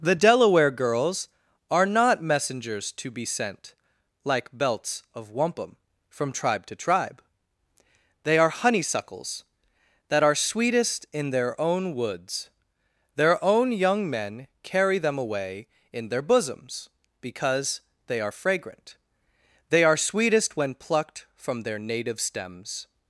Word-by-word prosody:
The 185 +4 +4
Delaware 200 - +7
girls 125 +8 -1 0.4
are 180 +4 +5
not 230 -2 +3
messengers 125 -8 -2
to 135 - -9
be 115 0 -9
sent, - - -5 0.5
like - - -1
belts - - -3
of 110 -2 -14
wampum, 155 +9 -4 0.3
from 145 -2 -6
tribe 130 - -2
to - - -12
tribe. - - -1 1.0
They 155 +1 +4
are 160 +6 +3
honeysuckles, 215 - 0 0.6
that 150 +1 +3
are 150 0 +6
sweetest 235 +7 +1
in 145 -2 -5
their 125 +1 -1
own 175 +2 -1
woods; 95 -8 -5 0.7
their 165 +4 +4
own 230 +6 +4
young 190 -2 +1
men 115 +2 -7 0.2
carry 190 +1 +2
them 150 -4 -1
away 100 -4 -6 0.2
in 115 -2 -8
their 125 +3 -3
bosoms, 185 - 0 0.3
because 130 +2 -2 0.3
they 115 - -3
are 105 0 -3
fragrant; 190 - -4 0.7
they 165 +1 +6
are 155 0 +6
sweetest 220 +6 +3
when 140 -4 -2
plucked 155 -1 -3
from 115 -3 -7
their 110 -2 -6
native 115 +1 -5
stems. 90 +3 -6
150 Hz, 130 wpm, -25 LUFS, 120-190 Hz, 1.0 s, Delaware